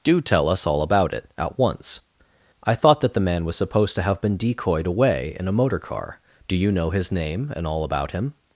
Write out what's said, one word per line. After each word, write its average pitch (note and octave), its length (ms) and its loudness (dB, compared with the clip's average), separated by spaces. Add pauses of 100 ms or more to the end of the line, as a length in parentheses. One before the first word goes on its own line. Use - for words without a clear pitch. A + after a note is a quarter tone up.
Do E3+ 180 4
tell D#2+ 280 2
us F#2 160 0
all D2 160 2
about F2+ 320 2
it - 240 -10
at - 200 -6
once. - 420 -2 (640)
I A2 120 2
thought D3+ 260 4
that C3 120 0
the - 60 0
man F2 260 0
was E2 100 -4
supposed G#2 400 0
to G2 60 -2
have F#2 200 0
been G#2 160 0
decoyed F2+ 500 -2
away F2 520 0
in F#2 80 -4
a F#2+ 40 -2
motor A2 280 0
car. - 400 -10 (280)
Do F#2+ 80 -2
you F#2+ 160 2
know E2+ 180 0
his F#2 220 -2
name F2+ 440 -4
and E2+ 100 -6
all D#2+ 180 -2
about C#2+ 280 -2
him?" A#2 220 -4 (220)